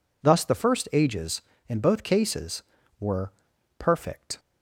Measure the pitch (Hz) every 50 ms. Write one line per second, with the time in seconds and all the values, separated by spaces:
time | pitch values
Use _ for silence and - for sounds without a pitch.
0 | _ _ _ _ - 143 160 170 - - 127 - - 240 254 - - - - 147
1 | 156 135 113 82 80 80 - - _ _ _ _ _ - 120 110 113 156 214 214
2 | - - 180 208 226 - - - 87 - - - _ _ _ _ _ _ _ _
3 | 101 101 98 92 95 95 _ _ _ _ _ _ _ _ _ _ - - 170 -
4 | - - - _ _ _ - - _ _ _ _